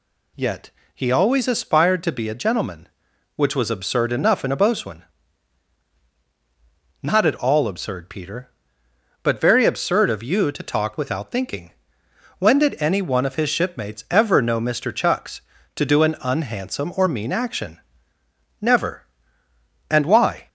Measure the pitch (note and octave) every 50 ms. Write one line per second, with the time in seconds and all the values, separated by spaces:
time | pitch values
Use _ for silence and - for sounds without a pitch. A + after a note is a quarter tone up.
0 | _ _ _ _ _ _ _ C3+ C3 A2+ F#2+ F2 - - _ _ _ _ _ _
1 | C3 B2 B2 C#3 F3+ A3+ C4+ C4+ A#3 C4 A#3+ - - _ - D#3 E3+ F3+ F#3 E3+
2 | F3+ - B2 A#2+ A2 G#2+ A2+ A#2+ - G#3+ A#3+ B3 D3+ G2+ E2+ D#2 - _ _ _
3 | _ _ _ _ _ _ _ - D3 C3+ - C#3 A#2 - A2+ F#2+ F#2+ - - B2
4 | A#2 A#2 A#2+ A#2+ D#3+ G#3+ G#3 - - C3 C3+ C#3+ G3 A3+ A#3 - - G2 E2 E2
5 | - _ _ _ _ _ _ _ _ _ _ _ _ _ _ _ _ _ _ _
6 | _ _ _ _ _ _ _ _ _ _ _ _ _ _ _ _ _ _ _ _
7 | - C#3+ G3+ G#3+ F3+ D#3+ A#2+ - - B2+ C#3+ D#3 C3 G#2+ F#2 - - - G2 F2+
8 | E2+ _ - G#2 F2+ F2 G#2 B2 C3+ _ _ _ _ _ _ _ _ _ _ _
9 | _ _ _ _ _ D3+ B2+ - - E3+ A3 B3 B3 F3+ B2 - - - F3 G3+
10 | G#3+ C#3 A2 G2+ A2 B2 E3+ A3 F#3 D3 C#3+ - - - - A2 G#2 G#2+ - -
11 | C#3+ - G#2 F#2+ G#2 _ - B3 C4 - - F#2+ F2 E2+ _ _ _ _ _ _
12 | _ _ _ _ _ - _ _ F3 G#3 C#4 C#4+ D4+ - - - D3+ D#3 F#3+ G3+
13 | F#3+ D3+ B2+ B2 C3+ C3+ - - D#3 C#3+ - - - F#3 - - G#2 G#2 G#2+ -
14 | - _ E3 G3 A#3 G#3 G3 D3 A#2+ A#2 A#2 A2+ A#2 B2 A#2+ - - B2+ - -
15 | - F3 D#3 - - - - - _ _ _ _ _ _ _ - C#3+ C3+ D3 D3
16 | D#3 D#3 D#3+ - - B2+ C3 D#3 D3+ A2 A2+ G2 F#2+ - - - C#3+ F3 E3+ F#3+
17 | F#3+ F#3 C#3+ A2 G#2 B2 F3 A3 B3 A#3 - - - F2 D#2 - _ _ _ _
18 | _ _ _ _ _ _ _ _ _ _ _ _ G#3 A#3 B3+ G#3 B2 F2 - -
19 | _ _ _ _ _ _ _ _ _ _ _ _ _ _ _ _ _ _ D#3 D3+
20 | C#3+ D3 G3+ A#3 A3 A2 D#2+ - - _